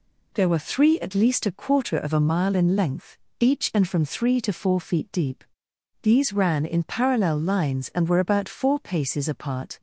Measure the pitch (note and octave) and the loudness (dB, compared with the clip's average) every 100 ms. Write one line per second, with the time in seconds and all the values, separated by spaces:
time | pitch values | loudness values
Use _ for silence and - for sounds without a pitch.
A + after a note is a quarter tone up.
0 | _ _ _ - F#3 E3 - - D4+ D#4 | _ _ _ 0 2 0 -2 2 2 2
1 | F#3+ G3 A3+ B3 G3 - - C#4 - D#3 | -2 2 2 2 -4 -6 0 0 0 -4
2 | D3+ D3+ D3+ E3+ F#3+ F#3 F3 G3 D#3+ C3+ | 0 0 2 0 0 2 2 2 0 -4
3 | - - - _ A#3+ C#4 - G#3 F3+ E3+ | -12 -20 -20 _ 0 0 -2 0 0 0
4 | D3+ - A#3+ B3+ A3 - F#3+ F#3 - E3+ | -2 0 0 0 -2 -2 0 -2 0 -4
5 | - - C#3 B2+ - _ _ _ _ _ | -2 -2 -2 -4 -16 _ _ _ _ _
6 | G#3+ A#3+ C#4 G3+ F#3 D3+ D#3 E3+ - - | 2 2 2 0 0 0 0 -2 -2 -2
7 | C4 B3 F#3 D3+ E3 G3 D3 C3 C3 F3 | 0 2 0 0 0 0 0 -2 -4 -2
8 | E3 F3+ F#3 G3+ G3 - C4+ C#4+ - F3 | 0 0 2 -2 -2 -2 -2 -2 -2 -4
9 | C3+ D3 C#3 C#3+ C#3+ C3 - - | -2 -4 -4 -6 -6 -6 -8 -14